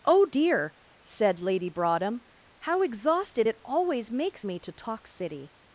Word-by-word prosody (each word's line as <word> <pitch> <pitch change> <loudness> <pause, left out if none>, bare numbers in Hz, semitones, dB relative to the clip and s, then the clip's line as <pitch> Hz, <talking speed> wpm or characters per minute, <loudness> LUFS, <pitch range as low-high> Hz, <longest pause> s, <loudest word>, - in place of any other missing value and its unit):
Oh 370 +6 +8
dear," 320 0 +2 0.3
said 200 -6 +2
Lady 185 0 -1
Broadhem, 175 +7 0 0.4
"how 345 +4 0
exhausted 310 - +2
it 225 - 0
always 275 -5 0
makes 280 - -2
me 185 -3 -5
to 180 - -11
talk 225 +6 -9
'City!' 150 -5 -7
225 Hz, 145 wpm, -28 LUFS, -, 0.4 s, Oh